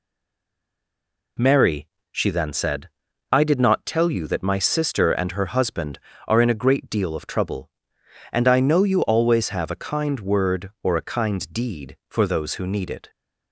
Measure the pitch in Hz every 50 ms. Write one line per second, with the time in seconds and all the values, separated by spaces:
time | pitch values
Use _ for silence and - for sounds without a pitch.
0 | _ _ _ _ _ _ _ _ _ _ _ _ _ _ _ _ _ _ _ _
1 | _ _ _ _ _ _ _ - 123 131 143 139 120 90 78 73 - _ _ _
2 | _ _ _ - - 104 80 90 80 76 73 - - 80 71 69 76 - _ _
3 | _ _ _ _ _ _ - 143 156 147 147 123 127 113 107 - _ - - 160
4 | 170 175 143 95 78 71 85 - - 95 98 98 - - - 160 - - - -
5 | 90 82 - - 90 90 90 101 98 87 101 131 131 - _ 90 78 76 73 -
6 | _ - - - - - 107 117 120 120 117 107 120 131 139 - - - - 107
7 | 95 85 78 78 - - - 113 98 80 76 65 69 _ _ _ _ _ _ _
8 | _ _ - - - - - 120 120 127 127 127 131 139 156 180 202 196 190 185
9 | - - 110 113 117 120 117 117 113 - 101 92 85 76 87 _ - - 147 151
10 | 151 147 143 120 98 95 101 101 95 92 92 90 95 95 _ _ - 92 87 82
11 | - - - 123 113 107 101 92 - - 80 110 123 123 90 76 67 67 71 _
12 | _ _ - - 104 87 92 82 78 78 - - 92 92 98 104 92 - - -
13 | - - _ _ _ _ _ _ _ _